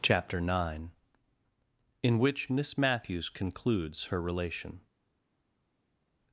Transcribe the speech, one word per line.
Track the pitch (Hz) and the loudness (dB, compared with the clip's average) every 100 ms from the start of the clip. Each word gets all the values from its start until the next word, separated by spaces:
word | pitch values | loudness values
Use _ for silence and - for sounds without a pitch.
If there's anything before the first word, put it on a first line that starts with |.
Chapter | - 98 - 90 | 4 2 2 -2
nine | 87 92 85 78 82 - _ _ _ _ _ _ _ _ _ _ | 0 0 0 -6 -12 -16 _ _ _ _ _ _ _ _ _ _
In | 123 113 | 2 4
which | 135 139 - | 4 2 -2
Miss | 131 143 | -2 -2
Matthews | - 139 120 - 87 78 | 0 2 2 -2 -4 -4
concludes | - 92 - 123 107 80 78 | -4 -4 0 2 2 0 -6
her | - 92 | -4 -2
relation. | 85 87 87 - 82 85 _ _ _ _ _ _ _ _ _ _ _ _ _ _ _ | 0 -2 -2 -4 -10 -14 _ _ _ _ _ _ _ _ _ _ _ _ _ _ _